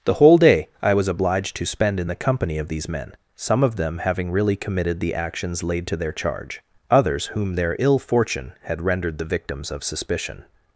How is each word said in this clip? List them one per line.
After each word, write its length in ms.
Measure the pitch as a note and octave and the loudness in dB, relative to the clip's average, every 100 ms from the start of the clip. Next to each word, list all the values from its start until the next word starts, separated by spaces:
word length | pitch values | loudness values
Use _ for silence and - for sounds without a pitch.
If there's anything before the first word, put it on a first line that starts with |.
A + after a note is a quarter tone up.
The 120 | - | 0
whole 240 | D#3 D3+ E3+ | 8 8 10
day 300 | E3 E2+ - _ | 8 6 0 _
I 140 | G#2 | 2
was 120 | G2+ G2 | 2 2
obliged 480 | F2 F2+ F#2+ F#2+ | 0 0 0 -2
to 100 | - | -6
spend 340 | - - G#2+ F#2+ | -8 0 0 0
in 100 | F2 | -4
the 80 | F2 | -2
company 420 | - C3 E2+ D#2 | -2 -2 -2 -4
of 120 | D2+ | -4
these 180 | D#2 D2+ | -6 -6
men, 240 | D#2 - - _ - | -8 -10 -18 _ -14
some 280 | - A2 | 0 2
of 120 | C3+ A2 | 2 0
them 220 | D#2+ E2+ | -4 -2
having 340 | F#2+ F#2 F2 | -4 -2 -2
really 240 | F#2 G#2 G2+ | 0 0 0
committed 460 | - F#2 E2+ E2+ | -2 -2 -2 -2
the 120 | E2+ | -4
actions 480 | - E2+ - F2+ E2+ | -4 -6 -6 -6 -4
laid 240 | E2+ F2 F2 | -4 -4 -4
to 100 | E2 | -4
their 160 | D#2+ | -4
charge, 480 | - E2 A1 - - _ _ _ | -4 -6 -6 -12 -16 _ _ _
others 360 | C3 F#2+ C#2+ - | 4 4 -2 -4
whom 280 | G#2+ G2 | -4 -2
their 220 | F2 E2+ - | 0 -2 0
ill 180 | C3+ C#3 | 2 2
fortune 560 | - A#2+ A2+ - B1+ - | 2 0 2 -4 -8 -16
had 200 | - E2 | -8 -4
rendered 320 | F2 F#2 E2+ D#2 | -2 -2 -4 -6
the 80 | |
victims 460 | D#2+ F2 - C#2+ C#2+ | -4 -4 -4 -10 -8
of 120 | D2 | -8
suspicion. 640 | - D#2 - E2+ - G1+ - _ _ | -8 -8 -4 -6 -6 -12 -20 _ _